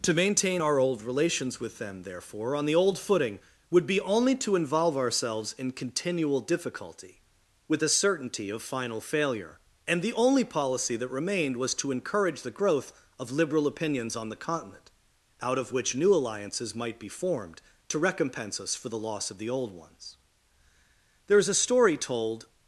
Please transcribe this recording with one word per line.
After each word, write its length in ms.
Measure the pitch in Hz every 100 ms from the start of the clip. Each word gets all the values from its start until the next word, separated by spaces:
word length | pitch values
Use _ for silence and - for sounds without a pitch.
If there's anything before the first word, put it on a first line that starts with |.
To 120 | -
maintain 480 | 165 190 196 185 180
our 180 | 156 143
old 240 | 131 120
relations 560 | 110 131 165 - 131 -
with 200 | 113 -
them, 260 | 104 95
therefore, 500 | 92 90 - 104 117
on 120 | 147 147
the 80 |
old 260 | 160 190 180
footing, 400 | - 185 123 101 - _ _
would 160 | 175
be 160 | 156 190
only 360 | 185 220 254 262
to 180 | -
involve 420 | 190 147 156 170 135
ourselves 600 | 123 - 120 110 107 -
in 140 | 131
continual 680 | - 127 - 175 175 151 135
difficulty, 800 | 110 175 123 - 90 - 92 _ _ _ _ _ _
with 160 | 151
a 60 | 156
certainty 600 | - 202 175 127 - 101
of 140 | 110
final 380 | - 131 123 110
failure; 580 | - 151 147 113 82 - _ _ -
and 120 | 175
the 120 | 202
only 320 | 220 247 277
policy 500 | 226 156 135 127 -
that 160 | 117 127
remained 460 | 131 175 196 143 120
was 180 | 127
to 160 | - 139
encourage 520 | 127 - 208 190 139
the 120 | 127
growth 380 | - 202 143 - - _ -
of 140 | 123
liberal 340 | 139 160 156 147
opinions 480 | - 160 139 113
on 140 | 117 110
the 80 | 107
Continent, 560 | - 165 104 101 - _ _ _ _ _
out 160 | 123 131
of 140 | 123
which 240 | 127 110 127
new 180 | 185
alliances 640 | 180 120 107 101 - 117 110
might 240 | 120 113
be 80 | 104
formed, 520 | - 185 147 90 80 _ _ _
to 100 | 151
recompense 640 | 180 180 143 135 107 -
us 160 | 95 -
for 120 | 123
the 100 | 110
loss 340 | 110 104 -
of 60 | 95
the 120 | 110
old 220 | 131 120
ones. 440 | 90 80 _ - - _ _ _ _ _ _ _ _ _ _ -
There 120 | 202
is 100 | 185
a 60 |
story 420 | 190 - 247 226 147
told 500 | - 120 113 113 - _